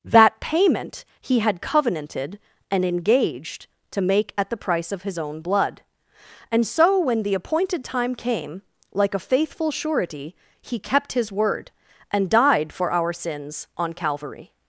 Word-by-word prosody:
That 220 -1 +8
payment 390 +8 +1
He 255 -3 +1
had 210 -5 +1
covenanted 180 - -1 0.3
and 190 -2 +2
engaged 180 +8 0 0.2
to 200 - -3
make 195 +3 +2
at 200 0 0
the 235 - -2
price 170 -3 -2
of 190 -2 -5
His 190 -3 -5
own 155 -1 -5
blood. 195 +4 0 0.7
And 230 0 +3
so 345 - +5
when 245 -11 +1
the 200 -1 0
appointed 320 - -1
time 250 0 -2
came, 195 -9 -4 0.3
like 200 0 +1
a 195 - 0
faithful 310 - 0
surety, 175 - -3 0.3
He 240 - -5
kept 280 +7 0
His 240 -4 -1
word, 210 +2 -1 0.4
and 195 -2 +1
died 225 - +5
for 180 -1 -2
our 170 0 +1
sins 150 -4 -7
on 170 -1 -2
Calvary. 150 -4 -5
200 Hz, 155 wpm, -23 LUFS, 170-250 Hz, 0.7 s, That